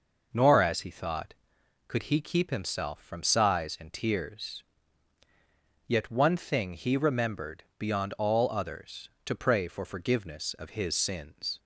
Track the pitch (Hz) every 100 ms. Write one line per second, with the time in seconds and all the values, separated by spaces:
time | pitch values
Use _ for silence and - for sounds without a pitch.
0 | _ _ _ 113 135 131 87 80 87 -
1 | 87 80 - - _ _ _ _ _ 120
2 | - 151 - 175 180 113 - - 78 73
3 | - 87 - 113 104 90 80 - 80 -
4 | 113 101 73 101 - - _ _ _ _
5 | _ _ _ _ _ _ _ _ - 117
6 | - 113 151 175 - 131 92 85 127 135
7 | 151 123 117 98 78 - _ _ 107 104
8 | 98 - 104 113 123 107 87 76 - -
9 | - _ - 120 - 110 87 - 92 95
10 | 87 123 90 82 - - 95 107 90 -
11 | - 90 76 - - -